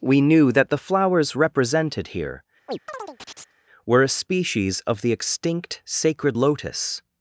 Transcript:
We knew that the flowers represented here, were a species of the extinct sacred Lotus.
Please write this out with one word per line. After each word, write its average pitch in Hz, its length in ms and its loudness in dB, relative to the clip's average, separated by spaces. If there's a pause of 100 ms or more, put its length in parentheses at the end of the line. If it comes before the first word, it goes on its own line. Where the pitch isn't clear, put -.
We 135 180 4
knew 147 320 6
that 127 180 2
the 143 100 0
flowers 185 560 0
represented 139 720 0
here, 71 360 -8 (1400)
were 123 200 4
a 135 40 2
species 113 800 -2
of 113 160 -2
the 120 100 0
extinct - 720 -4
sacred 143 540 -2
Lotus. - 680 -2 (200)